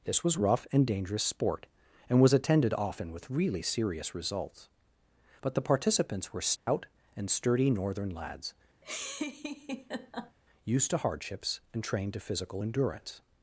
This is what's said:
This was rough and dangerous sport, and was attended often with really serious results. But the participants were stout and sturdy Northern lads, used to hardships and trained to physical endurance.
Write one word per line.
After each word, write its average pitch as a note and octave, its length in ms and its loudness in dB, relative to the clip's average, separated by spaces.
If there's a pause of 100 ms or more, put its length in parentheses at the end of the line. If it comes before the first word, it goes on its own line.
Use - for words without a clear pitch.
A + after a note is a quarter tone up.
This - 200 -2
was E3+ 140 2
rough G#2 340 2
and C#3 160 6
dangerous G2 360 -2
sport, - 440 -2 (420)
and B2+ 120 8
was C3 120 10
attended C#3+ 400 4
often F#2 380 -4
with E2 180 -12
really C3 320 -2
serious F2+ 540 -2
results. - 540 -6 (720)
But C3+ 140 -4
the C3+ 80 2
participants C3+ 720 0
were F#2 80 -4
stout - 460 -2 (300)
and G2+ 140 -4
sturdy B2 400 2
Northern G2+ 400 -2
lads, D#2 440 -10 (2000)
used B2+ 260 2
to E3+ 80 0
hardships - 600 -4 (120)
and A2+ 100 -4
trained G2+ 300 -2
to G#2+ 60 -6
physical F#2+ 460 -6
endurance. A2+ 600 -4 (220)